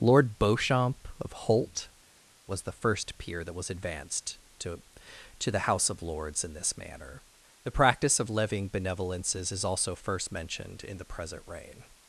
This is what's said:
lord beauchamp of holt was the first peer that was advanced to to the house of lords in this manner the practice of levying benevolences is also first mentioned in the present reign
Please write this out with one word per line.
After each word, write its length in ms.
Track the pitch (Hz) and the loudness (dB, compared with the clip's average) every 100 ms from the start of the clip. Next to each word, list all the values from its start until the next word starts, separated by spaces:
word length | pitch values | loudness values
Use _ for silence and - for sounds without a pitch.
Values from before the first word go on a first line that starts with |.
lord 360 | 120 135 127 104 | 10 8 8 4
beauchamp 680 | 104 113 - 127 127 135 - - | 4 4 4 4 4 0 -10 -10
of 100 | - | -10
holt 580 | - - 113 - - - - - - - - - | -6 4 4 4 -6 -10 -18 -20 -20 -20 -20 -8
was 140 | 95 | -6
the 100 | - | -6
first 460 | - 117 101 - - | 0 0 0 -4 -10
peer 260 | - 85 | -8 -6
that 120 | 82 | -6
was 140 | 87 87 | -8 -6
advanced 680 | 90 92 76 65 - - - - - | -6 -6 -6 -6 -6 -6 -12 -20 -12
to 200 | 90 85 - - - - - - | -10 -10 -14 -20 -20 -20 -20 -4
to 100 | - | 0
the 100 | 101 | 2
house 300 | 104 98 - | 2 2 2
of 140 | 98 | -2
lords 400 | 85 78 78 76 | -6 -4 -4 -4
in 100 | 85 | -6
this 240 | 78 - - | -4 -4 -4
manner 460 | - - 67 69 - - - - | -12 -14 -16 -16 -20 -20 -20 -12
the 80 | 127 | -6
practice 480 | - 127 120 147 - | 6 6 6 2 2
of 100 | 117 | 2
levying 380 | 110 107 104 98 | 0 0 0 -2
benevolences 800 | 101 92 92 92 90 - 95 90 | -2 -2 -2 -2 -2 -2 -2 -4
is 140 | 98 | -2
also 320 | 98 95 - 87 | -2 0 -2 -4
first 340 | - 95 - | -4 -4 -4
mentioned 540 | 90 85 - 95 95 | -6 -8 -8 -10 -12
in 140 | - 95 | -12 -12
the 60 | |
present 380 | - - 85 - - | -10 -8 -8 -10 -12
reign 380 | 82 - - - - | -14 -14 -18 -20 -20